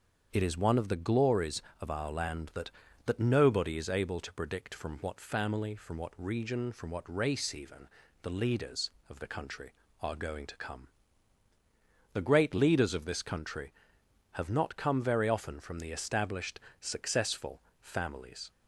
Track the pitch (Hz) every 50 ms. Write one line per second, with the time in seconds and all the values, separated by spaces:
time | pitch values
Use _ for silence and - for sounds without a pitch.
0 | _ _ _ _ _ _ - 107 92 87 82 87 95 110 120 123 110 95 101 85
1 | 85 - 113 123 139 135 120 98 85 78 - - - - - _ 82 78 78 76
2 | 76 76 76 80 82 82 82 82 78 78 - 90 82 - _ - - - - -
3 | _ - 120 - 113 120 127 143 147 139 107 98 87 82 80 80 78 87 92 98
4 | 98 85 90 87 - - - - 82 76 90 90 - - - - - 80 76 71
5 | - 90 - - - - - 110 104 104 107 107 107 107 104 104 - - 85 82
6 | 82 - - - 87 92 113 117 113 110 123 120 120 123 113 - - 82 85 87
7 | - - 85 95 113 139 143 - - - - 73 69 67 - 69 71 - _ -
8 | - _ _ _ - 90 87 95 117 123 120 104 80 64 64 - - - _ -
9 | _ _ 80 - 76 - - - 71 67 - - 69 65 _ _ _ _ _ _
10 | - 76 80 78 82 80 78 76 71 69 - _ - - 71 64 64 - _ _
11 | _ _ _ _ _ _ _ _ _ _ _ _ _ _ _ _ _ _ _ _
12 | _ _ _ 104 85 87 143 156 156 - - 92 135 156 165 131 117 87 92 85
13 | 73 85 87 - - - - 80 78 - - 80 71 76 _ - _ _ _ _
14 | _ _ _ _ _ _ - - 85 85 110 147 160 - - - - 147 135 131
15 | 120 123 120 113 107 110 113 104 - - 73 73 - - 87 85 80 80 80 -
16 | - - - 107 104 95 98 92 87 - - - - - - _ - - - -
17 | - - - 123 107 - - - - 69 65 - _ _ _ _ _ - - 98
18 | 87 80 71 65 64 64 - - - - _ _ _